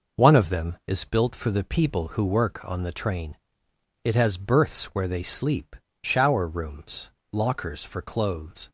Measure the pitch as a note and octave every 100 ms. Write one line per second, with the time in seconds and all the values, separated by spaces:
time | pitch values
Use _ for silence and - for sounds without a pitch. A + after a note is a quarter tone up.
0 | _ - C3 D3 F2 F2+ E2+ F2+ - G2
1 | - A2+ A#2+ - A#2 G2+ F#2+ - D3+ F2+
2 | D#2+ - G2 G#2 A2 - - F2+ F2+ -
3 | A2 F#2 D#2+ - _ _ _ _ _ _
4 | A#2 A2 A2+ F2+ G2 C3+ D3 - - G2+
5 | F#2 F2+ E2 - C3+ C#2+ - - _ _
6 | - C3 C#3+ A#2+ E2+ E2+ D#2 D2+ - -
7 | - _ _ G#2+ A2+ C3 E2 D2 - D#2+
8 | - A#2 G#2 E2+ D#2 - -